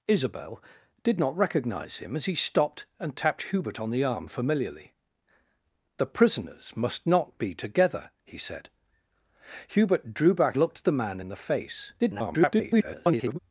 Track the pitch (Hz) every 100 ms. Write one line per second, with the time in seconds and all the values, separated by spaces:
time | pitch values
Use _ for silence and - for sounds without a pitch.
0 | - 202 127 85 78 - - - _ _
1 | - 180 135 165 190 156 120 87 76 -
2 | 87 143 190 165 - 180 151 - - _
3 | 160 - 156 - - 196 131 - 110 120
4 | 135 104 82 - 123 151 101 76 - _
5 | _ _ _ _ _ _ _ _ _ -
6 | 135 - 233 - 82 73 - - 117 -
7 | 165 180 147 _ 104 87 110 175 180 76
8 | - _ _ 82 - 73 - _ _ _
9 | _ _ _ _ - - - 202 214 180
10 | 113 107 160 175 143 127 127 - - 143
11 | 107 95 92 98 - 135 69 - - _
12 | 240 202 110 151 151 214 - 226 - -
13 | 175 127 123 147 _